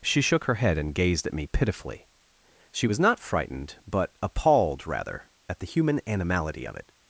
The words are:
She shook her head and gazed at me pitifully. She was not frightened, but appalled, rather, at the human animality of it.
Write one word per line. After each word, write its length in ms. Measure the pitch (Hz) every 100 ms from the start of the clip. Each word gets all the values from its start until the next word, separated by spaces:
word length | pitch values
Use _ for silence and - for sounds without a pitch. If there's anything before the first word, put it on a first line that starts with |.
She 180 | - 147
shook 240 | 131 160
her 100 | -
head 220 | 107 113 76
and 180 | 76
gazed 320 | 73 90 85 -
at 60 |
me 140 | 78 73
pitifully. 600 | - 110 - 67 - - _ _ _ _ _ _
She 160 | -
was 140 | 117 104
not 200 | 202 240
frightened, 560 | - 85 71 65 73 - -
but 260 | 98 87 _
appalled, 680 | 92 - 160 143 85 69 -
rather, 420 | 62 - - - _ -
at 100 | 87
the 60 |
human 380 | - 165 156 147 -
animality 600 | 104 87 90 78 76
of 120 | 58 50
it. 160 | - _